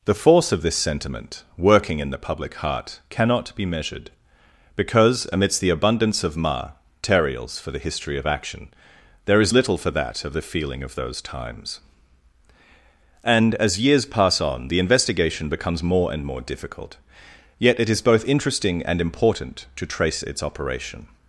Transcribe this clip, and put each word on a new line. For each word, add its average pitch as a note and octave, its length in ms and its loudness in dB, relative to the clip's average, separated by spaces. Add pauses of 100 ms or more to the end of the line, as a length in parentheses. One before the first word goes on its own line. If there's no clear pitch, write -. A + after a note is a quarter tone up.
The - 100 2
force E3 360 4
of E2+ 120 -2
this E2 120 -2
sentiment, - 680 -6 (160)
working F#2 400 4
in C#2+ 100 -4
the C2 80 -6
public - 380 -8
heart, - 460 -6 (100)
cannot A#2 440 0
be G2 120 -4
measured; E2 420 -6 (680)
because, A2+ 560 4
amidst F#2+ 300 2
the F#2 80 2
abundance G#2+ 540 2
of D#2+ 120 -2
ma, D2+ 360 -2 (320)
terials C#2 580 0
for - 80 -10
the C#2 160 -8
history D#2 320 -6
of C2+ 80 -6
action, - 440 -6 (560)
there G2+ 140 6
is G#2+ 140 4
little A2+ 260 4
for F2+ 120 -2
that C#2+ 340 -4
of D2 80 -8
the D2+ 100 -4
feeling C2+ 420 -6
of C2+ 120 -12
those B1 240 -8
times. - 640 -12 (1400)
And, A2+ 300 4
as G2 220 2
years C3 280 4
pass F#2+ 340 2
on, C2 300 -2
the F2 100 2
investigation F2+ 720 2
becomes E2+ 340 -4
more F2 300 2
and D2 100 -6
more C2 160 -8
difficult. - 560 -12 (640)
Yet A#2 200 4
it A2+ 120 0
is G#2+ 100 2
both A2+ 260 4
interesting B2+ 580 0
and E2+ 180 -2
important E2+ 640 -2 (100)
to F2 100 -8
trace - 380 -2
its - 180 -8
operation. C2+ 680 -8 (200)